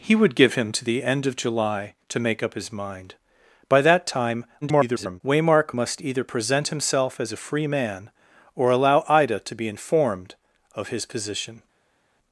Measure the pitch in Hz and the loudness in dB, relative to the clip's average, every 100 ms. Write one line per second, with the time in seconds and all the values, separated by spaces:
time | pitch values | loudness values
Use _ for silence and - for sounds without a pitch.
0 | - 220 208 127 123 - 110 110 117 120 | 2 4 4 6 6 6 -4 -4 -4 -2
1 | 123 139 135 120 127 117 107 104 101 _ | 0 0 -2 -4 -4 -2 -2 -2 -8 _
2 | _ 123 117 110 113 110 98 107 98 95 | _ -2 -2 -2 -4 -6 -10 -10 -10 -10
3 | 92 - _ _ _ _ _ 135 147 180 | -16 -20 _ _ _ _ _ 4 6 4
4 | - 135 120 117 - _ 143 147 123 120 | 2 -4 -2 -4 -8 _ 0 2 2 -2
5 | 101 90 131 147 165 156 151 120 117 - | -6 -8 0 2 4 4 2 -4 -4 -4
6 | 151 131 120 123 110 139 147 151 - 139 | -4 -4 -4 -4 0 0 0 -4 -2 0
7 | 131 - 117 107 - 147 151 143 113 95 | -2 -4 -8 -8 -6 -4 -2 -2 -4 -6
8 | 104 _ _ _ _ - 123 127 139 147 | -14 _ _ _ _ 0 2 4 4 4
9 | - 156 135 101 - 113 110 104 - 165 | 4 2 4 -2 -6 -8 -8 -8 0 2
10 | 135 95 92 - _ _ _ - 101 117 | 2 -2 -10 -20 _ _ _ -10 -8 -8
11 | - 117 104 101 - 113 _ _ _ _ | -6 -8 -6 -8 -10 -16 _ _ _ _
12 | _ _ _ | _ _ _